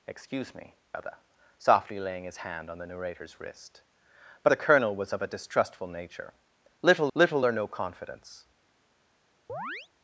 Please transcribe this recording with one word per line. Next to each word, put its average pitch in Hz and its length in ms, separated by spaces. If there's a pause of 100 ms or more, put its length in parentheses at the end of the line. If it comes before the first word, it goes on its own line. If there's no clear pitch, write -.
"Excuse - 480
me," - 200 (180)
other, - 240 (400)
softly 104 420
laying 92 260
his 90 140
hand 82 300
on 85 80
the 87 80
narrator's 87 560
wrist, - 400 (640)
"but 131 100
the 131 100
colonel 123 380
was 98 180
of 98 80
a 98 60
distrustful - 600
nature 87 460 (480)
little 160 320
little 147 340
or 120 60
no 107 160
confidence. - 800 (1600)